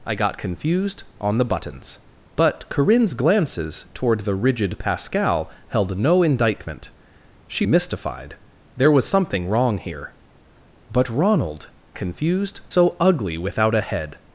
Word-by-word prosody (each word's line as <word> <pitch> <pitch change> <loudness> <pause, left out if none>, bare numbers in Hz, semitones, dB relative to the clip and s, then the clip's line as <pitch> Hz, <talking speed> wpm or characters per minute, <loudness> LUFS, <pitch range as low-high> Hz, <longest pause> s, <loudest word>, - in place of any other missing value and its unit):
I - - -2
got - - -1
confused 180 - -3 0.2
on 105 +1 -1
the 125 - +3
buttons." 120 - -6 0.4
But - - +2
Corinne's 215 +8 +3
glances 135 - 0
toward 115 -4 0
the 100 -2 -2
rigid 110 -3 0
Pascal - - -1 0.2
held 95 -2 -1
no 170 - +4
indictment. 120 - -1 0.6
She - - -1
mystified. - - -1 0.4
There 135 +4 +5
was 140 -4 +5
something 150 - +1
wrong 115 +1 +1
here. - - -10 0.8
"But 125 0 +2
Ronald, 115 - 0 0.2
confused 175 - -3
so 175 -1 +3
ugly 135 - +2
without 110 +5 0
a 110 - +4
head. 75 -6 -6
125 Hz, 130 wpm, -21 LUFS, -, 0.8 s, There